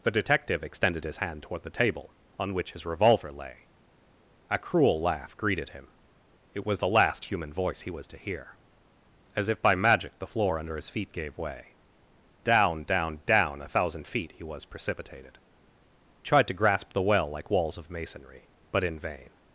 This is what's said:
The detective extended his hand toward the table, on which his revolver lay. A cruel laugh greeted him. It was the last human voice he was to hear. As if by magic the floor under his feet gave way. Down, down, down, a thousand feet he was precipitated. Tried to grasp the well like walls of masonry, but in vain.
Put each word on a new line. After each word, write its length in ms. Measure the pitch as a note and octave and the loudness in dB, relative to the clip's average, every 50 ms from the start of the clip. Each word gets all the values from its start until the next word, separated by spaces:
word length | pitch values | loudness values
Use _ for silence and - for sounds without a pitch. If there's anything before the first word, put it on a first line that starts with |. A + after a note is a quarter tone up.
| - | -2
The 80 | A#2 | 2
detective 520 | G#2 A2 G2 - C#3+ D3 - - F#2 D#2 - | 0 0 2 4 2 2 2 -2 -2 -2 -2
extended 400 | - - - - F#2+ F2 D#2+ - | -8 -4 0 0 0 0 -2 -4
his 140 | F#2 - | -6 -6
hand 260 | - G2+ F2 D#2 D2+ - | -6 -6 -6 -6 -10 -10
toward 200 | - F#2 E2+ - | -8 -10 -8 -8
the 60 | - | -10
table, 460 | - - B2 A2+ E2 D2 C#2 - _ _ _ _ _ - | -2 2 2 2 2 -2 -12 -14 _ _ _ _ _ -6
on 140 | G2+ G2 F#2+ | -4 -2 -2
which 180 | F#2 E2+ - - | -4 -4 -4 -10
his 120 | - - | -10 -6
revolver 460 | E2+ E2 D#2+ G#2 A#2 A2+ - - D#2 | -6 0 6 6 6 6 6 2 -10
lay. 360 | C#2+ C#2+ C#2 C2 B1 - _ _ _ _ _ _ _ _ _ _ _ _ _ _ _ _ _ _ | -12 -10 -12 -12 -14 -18 _ _ _ _ _ _ _ _ _ _ _ _ _ _ _ _ _ _
A 80 | G#2 | -4
cruel 440 | G2 - - - F3 C#3+ A2+ E2+ D#2 | -4 -2 0 4 4 6 6 4 4
laugh 360 | D#2+ F2 D#2+ D2 B1+ - - | 2 0 0 -2 -6 -14 -10
greeted 320 | - G#2+ G#2 F#2+ E2 C#2+ - | -4 -2 -2 -2 -2 -4 -8
him. 220 | - C#2 C#2 - _ _ _ _ _ _ _ _ _ _ _ _ _ | -12 -18 -18 -18 _ _ _ _ _ _ _ _ _ _ _ _ _
It 120 | G#2 G2+ | -6 -2
was 140 | G#2+ G2+ F2+ | -2 0 0
the 80 | - | 0
last 380 | F#2 G#2 A2 G2 D#2 - - - | 4 6 6 6 4 2 -4 -6
human 280 | - G2+ F2 D#2 D2 D2+ | -6 -6 -6 -6 -6 -4
voice 280 | F2+ F#2 F2 D#2+ - | -2 -2 -2 -2 -4
he 100 | - F#2+ | -8 -8
was 160 | F2 D2+ - | -8 -10 -12
to 100 | - - | -14 -16
hear. 400 | - - G2+ F2+ D2+ - - - _ _ _ _ _ _ _ _ _ _ _ _ _ _ _ _ | -12 -8 -8 -8 -8 -10 -16 -20 _ _ _ _ _ _ _ _ _ _ _ _ _ _ _ _
As 120 | A2 G2+ | -2 0
if 140 | G#2 A2 - | 0 -2 2
by 140 | - A2 F#2+ | 4 4 4
magic 440 | F#2 G2 A#2 A2+ - - E2 _ _ | 6 6 4 4 4 2 -10 _ _
the 80 | F#2+ | -14
floor 320 | - - A2 G#2+ F#2+ E2 D#2+ | -6 -2 0 0 0 0 -2
under 160 | D#2+ D#2+ D#2+ | -4 -4 -6
his 140 | D#2 D2 - | -6 -8 -6
feet 240 | - A2 G2 - - | -6 -6 -6 -6 -8
gave 240 | F2 D#2 D2 C#2 | -8 -8 -8 -8
way. 380 | - E2 D2 C2+ B1 - - _ _ _ _ _ _ _ _ _ _ _ _ _ _ _ | -8 -8 -8 -8 -10 -14 -20 _ _ _ _ _ _ _ _ _ _ _ _ _ _ _
Down, 400 | A#2 A#2 A2 G#2 F2+ E2 D#2 D2+ | 4 6 6 6 4 2 -2 -2
down, 360 | - F#2+ F#2 E2 E2 D#2 D#2 - | 0 0 0 0 -2 -6 -6 0
down, 360 | - A2 G#2+ F2+ D2+ C#2+ C#2+ | 4 4 4 4 2 -2 -8
a 80 | C#2+ - | -12 -2
thousand 380 | - A2 F2+ E2+ D#2 D#2+ D2 | 0 0 0 0 -2 -6 -12
feet 280 | - - A2 F2 D2+ - | -6 -6 -6 -6 -6 -12
he 60 | - E2+ | -14 -10
was 220 | D#2 D2+ C#2+ - | -10 -10 -10 -12
precipitated. 760 | _ - E2 - - F#2 - - - C#2 C2+ C2 C2 _ - _ _ _ _ _ _ _ _ _ _ _ _ _ _ _ _ | _ -12 -6 -6 -6 -6 -6 -10 -14 -16 -16 -18 -20 _ -20 _ _ _ _ _ _ _ _ _ _ _ _ _ _ _ _
Tried 240 | - - D3 C#3+ A#2+ - | -2 4 4 4 4 4
to 60 | F#2+ | -2
grasp 380 | F2 G#2+ G#2 G2 - - _ | 0 2 2 2 2 -4 _
the 100 | - G2+ | -4 -2
well 260 | F#2 G2+ G#2 F#2+ D#2+ D2 | 2 4 2 2 2 0
like 220 | D2 D2+ - - | -6 -10 -4 0
walls 280 | G#2 F#2 E2 D#2 - F2 | 0 0 0 0 -4 -8
of 120 | D#2+ E2 | -12 -10
masonry, 600 | F2 E2 E2 - - D2+ C2+ C2 C2 C2 _ _ _ _ _ _ | -10 -8 -8 -8 -10 -14 -16 -20 -20 -20 _ _ _ _ _ _
but 140 | - G2+ F#2 | -2 0 0
in 140 | E2+ D#2+ D#2 | 0 -4 -6
vain. 320 | D#2+ E2 D2+ C2+ C2+ - _ _ _ _ | -8 -10 -10 -12 -18 -20 _ _ _ _